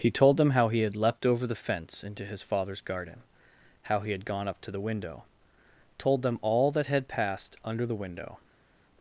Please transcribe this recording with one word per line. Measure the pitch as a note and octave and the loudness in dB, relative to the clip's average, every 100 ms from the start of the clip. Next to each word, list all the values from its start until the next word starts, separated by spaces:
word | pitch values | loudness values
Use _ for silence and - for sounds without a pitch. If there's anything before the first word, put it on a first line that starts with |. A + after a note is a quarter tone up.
He | A#2 | 2
told | - C#3 C#3+ | 6 6 8
them | D3+ | 4
how | B2+ A#2 | 4 4
he | A2+ | 2
had | G#2+ | 0
leapt | G#2 A2 A#2 B2+ | 2 0 2 0
over | A#2+ | 2
the | B2 | 0
fence | A2+ - F#2 E2 - | -4 -4 -6 -6 -10
into | G2+ G2+ | -8 -10
his | G2+ G2+ | -8 -8
father's | - G2 F#2+ G2 | -2 -2 -2 -8
garden; | - F#2 F2 E2+ _ _ _ _ _ _ | -6 -8 -8 -14 _ _ _ _ _ _
how | - G#2+ | -2 -2
he | G#2 | -2
had | G2 | -4
gone | G2 G2 G2+ | -4 -4 -4
up | - | -6
to | - | -8
the | G2 | -6
window; | G#2+ A2 F2 C#2+ - _ _ _ _ _ _ - | -4 -4 -6 -12 -18 _ _ _ _ _ _ -2
told | C3+ C3+ | 2 2
them | B2 A#2 | 2 0
all | A2 A#2 C#3 | 2 4 4
that | D3+ C3+ | 2 0
had | C#3 B2+ | -2 -2
passed | - G#2 F#2+ - - | -2 -2 -4 -10 -10
under | A2 A2+ | -6 -2
the | A#2+ G#2+ | -2 -2
window. | F#2+ F2 - - _ _ _ _ _ _ | -6 -8 -12 -14 _ _ _ _ _ _